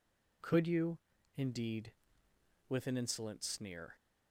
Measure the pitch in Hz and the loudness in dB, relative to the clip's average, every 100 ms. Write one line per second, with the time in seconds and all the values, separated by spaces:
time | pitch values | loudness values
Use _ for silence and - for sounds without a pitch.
0 | _ _ _ _ - 170 170 170 165 165 | _ _ _ _ 4 4 6 2 2 -2
1 | _ _ _ - 135 120 117 110 110 - | _ _ _ -2 -2 0 0 -2 -6 -16
2 | _ _ _ _ _ _ _ 131 135 127 | _ _ _ _ _ _ _ -2 0 0
3 | 120 - 110 101 - - 104 85 82 - | 0 -2 -4 -4 -6 -4 -6 -8 -10 -14
4 | _ _ _ | _ _ _